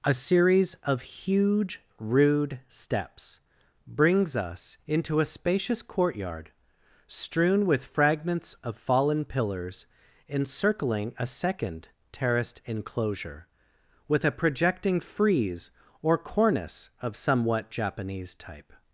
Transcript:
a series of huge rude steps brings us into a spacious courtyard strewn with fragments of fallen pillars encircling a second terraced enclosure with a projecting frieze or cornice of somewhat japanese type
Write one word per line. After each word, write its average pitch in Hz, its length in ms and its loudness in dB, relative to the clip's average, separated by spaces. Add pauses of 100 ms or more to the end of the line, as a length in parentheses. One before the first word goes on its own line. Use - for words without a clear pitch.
a 143 120 2
series 185 580 4 (100)
of 135 200 0
huge 202 800 0 (160)
rude 143 680 2
steps - 720 -8 (460)
brings 156 500 2
us 90 520 -6
into 156 320 -2
a 151 60 2
spacious 196 580 -4
courtyard 95 680 -4 (560)
strewn 190 600 0
with 139 180 2
fragments 156 680 0 (100)
of 113 140 -6
fallen 147 480 2
pillars 95 600 -4 (420)
encircling 135 920 0
a 120 60 0
second 113 640 -4 (240)
terraced 120 500 -2
enclosure 104 840 -4 (600)
with 147 160 2
a 156 80 2
projecting 175 680 0
frieze 120 680 0 (320)
or 160 160 2
cornice 165 760 0 (100)
of 117 160 -6
somewhat 117 520 0
japanese 95 640 -6
type - 380 -18 (220)